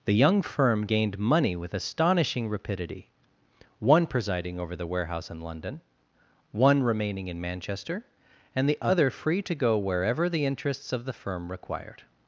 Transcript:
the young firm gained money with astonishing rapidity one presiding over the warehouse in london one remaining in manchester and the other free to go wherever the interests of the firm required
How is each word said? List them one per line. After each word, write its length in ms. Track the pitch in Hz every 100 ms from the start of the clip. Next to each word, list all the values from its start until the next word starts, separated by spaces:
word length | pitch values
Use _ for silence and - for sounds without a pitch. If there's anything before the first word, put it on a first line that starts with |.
the 80 | -
young 280 | 104 147 202
firm 440 | - - 131 107 104
gained 320 | 107 107 95
money 360 | 104 165 123
with 200 | 87 85
astonishing 760 | - - - 165 185 147 127 110
rapidity 560 | 104 - 95 85 92 - _ _ _ _ _ - _
one 280 | 107 165 165
presiding 500 | 127 101 90 87 87
over 200 | 85 85
the 100 | 85
warehouse 420 | 90 82 85 -
in 120 | 82
london 400 | 82 82 92 156 _ _ _ _ _ _ _
one 320 | 107 135 143
remaining 420 | 123 107 104 95 92
in 140 | 87
manchester 640 | 87 90 - 98 - 185 - _ _ _ _
and 140 | - 139
the 80 | -
other 300 | 117 180 135
free 320 | - 156 180
to 120 | -
go 220 | 147 123 110
wherever 520 | 95 90 95 135 175
the 160 | 165
interests 480 | 139 135 143 131 -
of 120 | 123
the 80 | 123
firm 380 | - - 90 87
required 520 | 92 - 80 - - - _